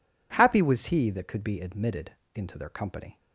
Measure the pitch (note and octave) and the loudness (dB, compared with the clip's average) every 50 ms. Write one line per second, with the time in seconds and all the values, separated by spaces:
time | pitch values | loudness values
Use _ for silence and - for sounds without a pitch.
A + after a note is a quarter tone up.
0 | _ _ _ _ _ _ - - A#3 B3 - G#3+ F3 C#3 C3 A#2 - - F3 D#3+ | _ _ _ _ _ _ 4 6 6 6 8 4 6 6 4 2 0 0 0 2
1 | B2 G#2+ F#2+ F#2+ E2+ - - G#2+ G2+ A2 G2+ E2+ F2+ F2+ - G2 G#2+ A#2 G2 D#2 | 2 0 -2 -4 -8 -6 -8 -4 -4 -4 -4 -4 -6 -8 -6 -2 -2 -2 -2 -4
2 | D#2 - _ _ _ _ _ A2 F#2+ F2 - D#2+ D2+ D2+ _ - G#2+ F#2+ - D#2 | -10 -12 _ _ _ _ _ -8 -8 -8 -8 -10 -12 -10 _ -8 -8 -6 -6 -8
3 | - F#2 - _ _ _ | -12 -12 -18 _ _ _